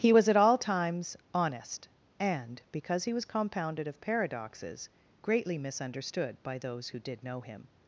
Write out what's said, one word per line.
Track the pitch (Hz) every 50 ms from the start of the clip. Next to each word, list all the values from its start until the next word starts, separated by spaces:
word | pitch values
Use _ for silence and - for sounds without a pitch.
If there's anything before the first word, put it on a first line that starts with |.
He | - 233
was | 226 226 202 214
at | 208
all | 208 202 220 247
times | 254 - - 196 180 175 170 170 175 175 - - - _ _ -
honest, | 180 170 156 131 117 - - - - - - _ _ _ _ _ _
and, | 202 202 175 139 120 117 123 - - _
because | - 156 - - 175 180 -
he | 240 233
was | 240 226
compounded | - - 220 214 208 - 196 160 160 160 156 151
of | 151 143 -
paradoxes, | - - 220 233 202 143 123 117 110 107 - - - 87 - - - - _ _ _ _ _ _ -
greatly | 208 220 240 - 180 175
misunderstood | 151 139 139 - - 143 127 123 135 127 - - 185 156 123 107 _
by | _ 135 131
those | 131 - 127 120 120 123
who | - - 120
did | - 143 127 110
know | - 127 127 127
him. | 113 - 110 110 120 - _ _ _